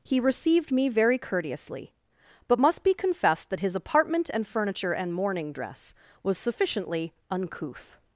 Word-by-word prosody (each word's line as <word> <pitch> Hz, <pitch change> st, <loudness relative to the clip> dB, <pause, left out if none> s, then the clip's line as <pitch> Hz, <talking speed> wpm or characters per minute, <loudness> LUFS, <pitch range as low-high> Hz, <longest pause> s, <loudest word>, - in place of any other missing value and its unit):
He 265 Hz, -, +1 dB
received 300 Hz, +5 st, +3 dB
me 265 Hz, +1 st, +3 dB
very 230 Hz, +1 st, +4 dB
courteously; 180 Hz, -9 st, -4 dB, 0.5 s
but 245 Hz, 0 st, +4 dB
must 295 Hz, +6 st, +4 dB
be 385 Hz, -, +5 dB
confessed 360 Hz, -, +1 dB
that 190 Hz, -, -4 dB
his 195 Hz, -1 st, -1 dB
apartment 320 Hz, -, +1 dB
and 220 Hz, 0 st, -1 dB
furniture 200 Hz, -4 st, -2 dB
and 175 Hz, -2 st, -4 dB
morning 175 Hz, -5 st, -3 dB
dress -, -, -2 dB, 0.3 s
was 195 Hz, -1 st, +2 dB
sufficiently 185 Hz, -, -1 dB, 0.2 s
uncouth. 180 Hz, -7 st, -8 dB
220 Hz, 145 wpm, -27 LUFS, 180-275 Hz, 0.5 s, be